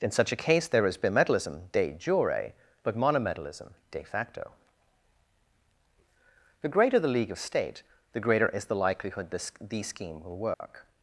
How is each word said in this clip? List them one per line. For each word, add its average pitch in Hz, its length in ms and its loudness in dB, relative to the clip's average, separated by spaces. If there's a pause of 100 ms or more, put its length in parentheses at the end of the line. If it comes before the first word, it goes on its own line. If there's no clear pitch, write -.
In 107 100 0
such - 200 2
a 123 40 -2
case 165 320 2
there 107 200 4
is 92 100 0
bimetallism 98 640 2 (140)
de 85 260 2
jure, 90 540 0 (300)
but 113 140 -4
monometallism 101 760 -2 (200)
de 78 140 -8
facto. - 480 -8 (2000)
The 156 60 -4
greater 233 300 4
the 160 100 4
league 117 220 2
of 90 80 -6
state, - 440 -4 (300)
the 117 80 -2
greater 110 280 4
is 101 160 -4
the 107 100 -2
likelihood 95 560 -2
this - 300 -6
the 107 220 -6
scheme 80 400 -10
will 90 140 -10
work. - 500 -6 (160)